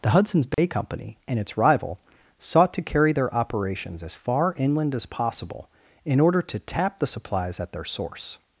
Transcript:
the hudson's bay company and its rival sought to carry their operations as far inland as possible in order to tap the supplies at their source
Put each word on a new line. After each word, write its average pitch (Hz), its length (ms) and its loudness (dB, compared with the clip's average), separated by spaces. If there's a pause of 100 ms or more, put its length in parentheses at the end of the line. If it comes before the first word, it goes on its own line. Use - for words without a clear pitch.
the 113 100 2
hudson's 170 360 4
bay 160 180 0
company 104 600 -8
and 127 100 -2
its 104 200 -4
rival 110 420 2 (400)
sought 175 340 4
to - 80 -4
carry 151 320 2
their 139 200 0
operations 98 680 -2
as 80 140 -8
far 156 420 0
inland 143 380 0
as 117 100 -4
possible - 640 -6 (360)
in 139 140 2
order 175 220 4
to - 160 -6
tap 170 400 -4
the 139 100 0
supplies 90 520 -4
at 90 120 -6
their 80 140 -10
source - 540 -6 (200)